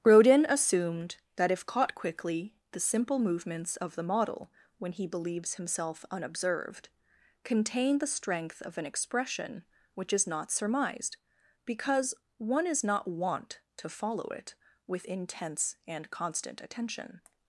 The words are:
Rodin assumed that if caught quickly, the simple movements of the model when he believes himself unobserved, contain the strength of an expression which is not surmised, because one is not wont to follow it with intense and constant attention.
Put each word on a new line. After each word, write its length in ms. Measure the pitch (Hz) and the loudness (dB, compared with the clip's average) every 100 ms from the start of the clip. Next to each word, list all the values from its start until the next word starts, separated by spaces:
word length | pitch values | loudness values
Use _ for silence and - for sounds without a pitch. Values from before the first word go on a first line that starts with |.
Rodin 440 | 226 214 226 277 311 | 12 12 12 10 6
assumed 680 | 285 - 180 175 170 170 - _ | 4 4 4 2 -4 -6 -12 _
that 160 | - 180 | -2 0
if 120 | 185 | 0
caught 300 | - 247 - | -2 0 0
quickly, 600 | - 170 165 175 165 202 _ _ | 0 -6 -4 -4 -2 -4 _ _
the 80 | 180 | -2
simple 400 | - 220 233 269 | 0 2 2 2
movements 560 | 214 170 - 165 165 | 2 0 -2 -6 -6
of 180 | - 180 | -6 -6
the 100 | - | -4
model 460 | 170 214 214 - - _ _ _ | -2 0 0 -4 -12 _ _ _
when 140 | 180 | -8
he 120 | 180 | -4
believes 500 | 180 175 170 170 165 | -4 -4 -4 -4 -6
himself 500 | - 175 - 165 160 - | -6 -6 -4 -4 -8 -10
unobserved, 800 | 190 - 160 185 170 - - - _ _ _ _ _ | -8 -8 -4 -2 -2 -4 -14 -20 _ _ _ _ _
contain 560 | - 220 214 247 254 285 | 0 0 2 0 2 2
the 80 | 294 | 0
strength 560 | - - 170 165 - | -4 -2 -4 -4 -10
of 160 | - 170 | -10 -8
an 60 | |
expression 800 | 277 - - 247 254 - - - - _ _ | -6 -6 -2 -2 -2 -6 -6 -10 -14 _ _
which 180 | - 185 | -10 0
is 140 | 196 | 0
not 260 | 180 156 - | 2 -2 -2
surmised, 680 | - 214 262 214 - - - _ _ _ _ - | -2 0 0 0 -4 -10 -10 _ _ _ _ -8
because 480 | 226 - 269 262 - _ _ | -4 2 2 0 -6 _ _
one 280 | 220 269 349 | -2 0 0
is 160 | - | 0
not 260 | 208 202 - | 0 0 -2
wont 520 | 165 180 151 - - _ - | -4 -2 -4 -6 -20 _ -12
to 140 | 165 | -12
follow 340 | - 208 220 - | -6 -4 -4 -6
it 220 | - - - _ _ - | -8 -12 -20 _ _ -8
with 180 | 180 | -8
intense 720 | - 185 180 - 170 147 - - - | -6 -8 -8 -8 -8 -4 -4 -6 -12
and 240 | 156 160 | -12 -10
constant 520 | - 170 151 - - | -8 -6 -6 -8 -14
attention. 580 | - - 233 - - 180 - _ | -14 -8 -8 -8 -12 -16 -20 _